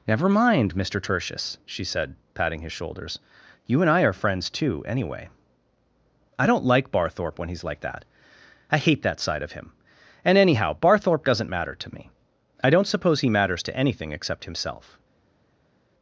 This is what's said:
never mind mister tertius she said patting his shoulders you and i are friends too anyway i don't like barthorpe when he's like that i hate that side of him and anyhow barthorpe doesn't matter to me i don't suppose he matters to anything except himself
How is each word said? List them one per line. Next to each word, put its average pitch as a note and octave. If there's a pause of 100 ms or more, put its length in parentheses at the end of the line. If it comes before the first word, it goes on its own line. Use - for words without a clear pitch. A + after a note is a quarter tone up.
never A#2
mind G3
mister G2
tertius -
she -
said D2+ (180)
patting E2
his D#2+
shoulders - (460)
you B2+
and F3
i E3+
are A2+
friends F#2
too A2
anyway G2 (1080)
i B2+
don't A#3+
like B2+
barthorpe E2+
when E2+
he's E2+
like D2+
that - (680)
i D3+
hate D3+
that F2
side D2+
of D2+
him - (500)
and F#3
anyhow A2
barthorpe F3+
doesn't A2
matter E2
to -
me - (540)
i C3
don't F3+
suppose F3
he C3
matters G2
to -
anything G#2+
except -
himself D2 (1040)